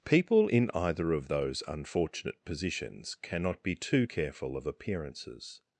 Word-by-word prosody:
People 200 Hz, +7 st, +6 dB
in 120 Hz, -1 st, +5 dB
either 85 Hz, 0 st, +1 dB
of 75 Hz, -4 st, 0 dB
those 65 Hz, -2 st, -1 dB
unfortunate 75 Hz, -2 st, -3 dB
positions -, -, -5 dB
cannot 90 Hz, +1 st, -3 dB
be 95 Hz, -, 0 dB
too 125 Hz, +6 st, +3 dB
careful 65 Hz, -, -4 dB
of -, -, -7 dB
appearances. -, -, -7 dB
85 Hz, 135 wpm, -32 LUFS, 75-120 Hz, -, People